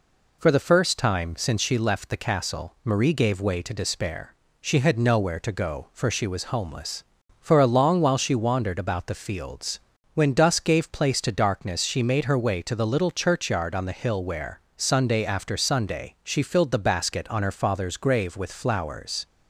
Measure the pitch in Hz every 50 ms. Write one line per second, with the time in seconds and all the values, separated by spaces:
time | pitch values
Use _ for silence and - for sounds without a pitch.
0 | _ _ _ _ _ _ _ _ - 165 143 135 - - 170 180 185 - - -
1 | - 113 95 90 85 82 85 - - - 113 101 - - 131 113 113 110 98 -
2 | - _ - - - - 104 90 - - - 78 78 82 _ _ _ 113 104 101
3 | 117 156 165 123 127 107 101 95 101 101 90 87 82 - 110 101 92 - - _
4 | 104 82 80 - - - _ _ _ _ _ _ - - - 143 123 170 123 110
5 | 120 120 117 110 98 90 82 82 - - 92 - 98 82 76 67 - _ _ -
6 | - 117 - - 120 98 90 90 - - - 120 98 80 - - - - - -
7 | _ _ _ _ _ _ _ _ _ - 165 147 135 120 117 127 135 156 180 180
8 | 160 135 135 127 - - 143 117 107 117 123 131 110 98 87 90 92 95 92 87
9 | - - - - - - 101 87 71 65 64 - - - - - _ _ _ _
10 | _ _ _ 160 151 143 127 156 156 170 - - - - 160 165 156 - - -
11 | 156 139 131 - - 131 101 - 110 101 95 _ - 104 85 - - - - 135
12 | 117 120 127 143 143 123 143 127 113 120 98 87 - - 123 107 113 107 120 160
13 | 180 175 - - - 180 175 - - - - 87 85 85 90 95 92 92 92 -
14 | - 123 107 95 90 92 85 76 71 - - - _ _ _ - - - 143 131
15 | 131 113 117 110 104 92 101 95 - - 107 90 - - 147 131 107 92 80 76
16 | - - _ _ _ - - 151 135 - - 180 175 131 131 110 95 113 95 87
17 | - - - 95 - - 113 107 101 98 - - - 104 98 92 95 90 - -
18 | - 139 131 117 98 87 - 95 92 - - - - 127 110 95 82 73 64 52
19 | - - - - - _ _ _ _